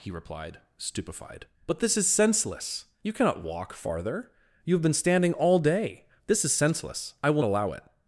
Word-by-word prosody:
He - - -12
replied, - - -12 0.2
stupefied: - - -9 0.2
"But - - -3
this 230 -1 +3
is 205 -4 +3
senseless! 215 +2 +2 0.2
You 215 0 -4
cannot 230 - 0
walk 85 +2 -9
farther. 85 +1 -7 0.3
You 175 - 0
have 185 - +3
been 160 -1 +2
standing 175 +3 +3
all 175 +4 +4
day. 170 +7 -1 0.2
This 210 -1 +3
is 155 - +2
senseless; 150 +2 0
I 145 - +4
will 150 0 +3
allow 105 +1 -1
it." - - -15
170 Hz, 180 wpm, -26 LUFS, 150-210 Hz, 0.3 s, all